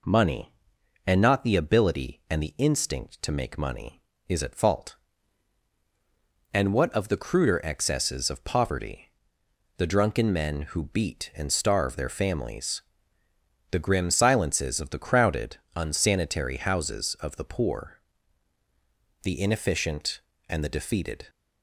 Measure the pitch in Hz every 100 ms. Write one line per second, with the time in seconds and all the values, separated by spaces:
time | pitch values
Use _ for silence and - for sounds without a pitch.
0 | - 107 92 64 - _ _ _ _ _
1 | - 92 117 135 123 92 76 113 98 69
2 | 62 - _ 80 78 - 147 147 - 67
3 | - - - 73 64 - 71 57 55 -
4 | _ _ - 87 67 - 107 85 - -
5 | _ _ _ _ _ _ _ _ _ _
6 | _ _ _ _ _ 101 101 110 131 110
7 | 101 101 - 180 147 85 80 73 - 67
8 | - 65 - - - 123 120 67 52 50
9 | _ _ _ _ _ _ _ - 87 98
10 | 107 113 110 90 76 73 76 85 80 104
11 | 101 - - - 73 - 104 101 67 -
12 | 65 - 98 82 58 52 - - _ _
13 | _ _ _ _ _ _ _ 90 87 95
14 | 87 - 120 131 76 - 65 - 76 73
15 | - 127 113 67 57 - _ 85 80 -
16 | 107 95 82 - 64 67 98 92 73 52
17 | - - 76 - - - 110 53 - -
18 | _ _ _ _ _ _ _ _ _ _
19 | _ _ 98 71 101 110 - 82 85 73
20 | - - _ _ - 80 73 76 - 104
21 | 78 - - _ _ _